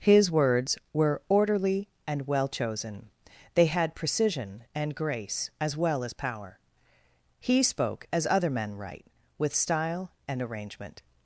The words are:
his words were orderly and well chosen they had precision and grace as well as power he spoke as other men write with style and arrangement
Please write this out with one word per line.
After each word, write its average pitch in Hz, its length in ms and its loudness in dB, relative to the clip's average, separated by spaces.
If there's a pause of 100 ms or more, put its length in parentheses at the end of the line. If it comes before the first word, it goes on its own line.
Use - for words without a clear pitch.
his 208 300 6
words 131 480 2 (140)
were 151 360 2
orderly 202 600 2 (160)
and 143 200 -4
well 139 200 2
chosen 110 640 -6 (420)
they 170 140 6
had 160 260 0
precision 123 680 -2 (100)
and 151 220 -4
grace 127 560 -6 (100)
as 151 160 -2
well 156 260 0
as 120 100 -6
power 107 440 -8 (800)
he 254 220 2
spoke 117 500 -2
as 165 140 0
other 175 240 2
men 107 240 -4
write 101 320 -12 (320)
with 151 160 -2
style 170 580 -2 (160)
and 131 140 -4
arrangement 104 600 -10 (220)